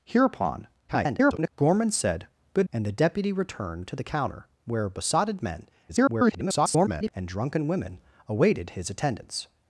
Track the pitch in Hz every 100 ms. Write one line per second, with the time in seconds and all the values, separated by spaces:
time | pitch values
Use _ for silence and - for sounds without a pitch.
0 | - 233 262 - 87 64 - _ _ 131
1 | 143 - 277 - 160 - 143 202 226 -
2 | 98 85 - _ _ 190 196 117 104 101
3 | 160 208 196 190 185 - 92 170 180 -
4 | 127 151 120 - - _ - 113 104 95
5 | - 160 214 - 98 76 - _ _ -
6 | 240 110 233 - - - 156 - - 78
7 | 107 - 92 92 131 160 147 180 90 92
8 | _ _ - 107 190 107 87 - 87 95
9 | 147 101 - - - _